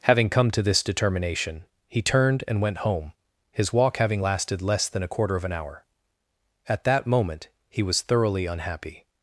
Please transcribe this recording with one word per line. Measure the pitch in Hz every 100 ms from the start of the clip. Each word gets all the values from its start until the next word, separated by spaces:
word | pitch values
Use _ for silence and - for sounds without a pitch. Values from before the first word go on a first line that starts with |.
Having | - 120 110
come | 127 120
to | 113
this | 104 98
determination, | - 95 101 92 87 82 - 80 - _ _
he | 120
turned | - 131 131 131 -
and | 107
went | 104 92
home, | 110 90 76 _ _ _ _
his | - 104
walk | 117 127 -
having | 113 104
lasted | 95 95 - 98
less | 92 104 -
than | 98
a | 90
quarter | - 104
of | 95
an | 92
hour. | 85 73 - _ _ _ _ _ _ _ _ -
At | 107
that | 131 135 120
moment | 123 92 78 - _ _
he | -
was | 98 92
thoroughly | - 120 110 95
unhappy. | 90 87 82 80 80 - _ _